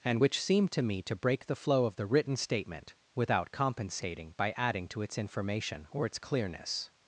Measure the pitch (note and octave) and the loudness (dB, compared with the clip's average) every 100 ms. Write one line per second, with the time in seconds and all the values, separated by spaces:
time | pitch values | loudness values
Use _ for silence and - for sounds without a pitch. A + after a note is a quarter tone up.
0 | B2+ A#2 C#3 - - G3 F#3+ - A#2+ F#2+ | 2 4 4 4 2 4 4 2 0 0
1 | - G#2+ B2+ C3+ - C3+ - C3+ A#2+ G2 | -4 0 0 0 -2 -4 2 4 2 0
2 | G2+ C#3+ C#3 C3+ - A2+ F2+ D#2+ - - | 2 2 4 -4 0 -2 -2 -10 -14 -20
3 | _ - A#2+ G#2 F2 - C3+ A#2+ G2 - | _ -2 4 2 2 0 0 0 -6 -4
4 | F#2+ E2+ E2 - G#2 A2+ B2 G2+ F2 A2 | -6 -6 -10 -2 -2 0 -2 -2 -4 -6
5 | G#2 - G#2 - G2+ G#2 - D3 D#2+ D3 | -4 -4 -4 -4 -2 -2 -4 -8 -8 -2
6 | A2+ - - C3+ G2 - - - - _ | -2 -4 -4 -2 -2 -6 -6 -6 -8 _